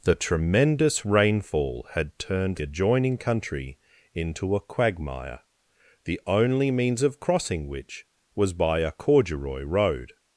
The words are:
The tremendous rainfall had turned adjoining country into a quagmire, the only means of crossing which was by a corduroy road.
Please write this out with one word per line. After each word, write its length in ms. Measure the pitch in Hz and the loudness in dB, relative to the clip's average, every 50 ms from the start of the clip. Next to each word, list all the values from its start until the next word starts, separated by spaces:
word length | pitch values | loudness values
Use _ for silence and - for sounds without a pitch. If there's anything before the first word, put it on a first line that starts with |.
| - | 2
The 120 | 92 85 | 2 0
tremendous 880 | - - - 87 80 82 82 92 120 139 151 156 139 156 151 - - - | 2 2 0 0 2 2 2 4 4 4 4 4 2 2 2 0 -2 -2
rainfall 800 | 104 101 104 104 107 107 104 95 - - 78 71 65 62 60 - - | 2 4 4 4 4 2 0 -2 -2 -2 -2 -2 -2 -4 -8 -12 -6
had 260 | - 85 80 73 _ | -4 -4 -4 -4 _
turned 400 | _ - - 95 95 95 95 92 82 | _ -6 -4 -2 0 0 -2 -2 -4
adjoining 560 | 76 71 71 82 98 104 123 131 131 131 127 | -6 -8 -2 0 2 2 4 2 2 0 -2
country 640 | 123 - 120 117 113 - - - 69 67 65 65 _ _ _ _ _ _ _ _ | -2 -2 -2 -2 -2 -2 -6 -8 -8 -8 -10 -12 _ _ _ _ _ _ _ _
into 400 | 85 82 82 80 - 101 92 101 | -6 -4 -4 -4 -4 -2 -2 -2
a 60 | 101 | -2
quagmire, 800 | - - - - 123 113 92 85 78 69 65 64 62 69 60 - _ _ _ _ _ _ _ _ _ _ _ _ _ | -2 -6 -2 0 0 0 0 -2 -8 -8 -8 -8 -10 -12 -12 -14 _ _ _ _ _ _ _ _ _ _ _ _ _
the 160 | - 87 - _ | -6 -6 -6 _
only 460 | - 95 104 117 123 131 135 139 139 | 0 2 2 4 2 2 2 0 0
means 320 | 127 127 123 123 123 117 | 2 0 0 0 0 2
of 160 | 139 143 127 _ | 0 0 0 _
crossing 480 | - - 175 175 - - 92 82 73 | -2 0 0 0 0 -4 -6 -6 -4
which 380 | 69 69 69 67 - - - - _ _ _ _ _ _ | -6 -8 -10 -10 -12 -18 -20 -20 _ _ _ _ _ _
was 180 | 104 101 95 | 0 0 0
by 260 | 90 85 85 80 80 82 | 2 0 0 2 2 2
a 140 | 82 78 | 0 -2
corduroy 680 | - - - - 147 143 113 82 80 69 69 69 65 67 | -4 -4 2 4 4 4 4 2 -4 -6 -6 -6 -6 -6
road. 500 | 69 71 85 101 104 95 73 62 60 - - _ _ _ _ | -6 -2 0 2 2 2 0 -2 -8 -14 -18 _ _ _ _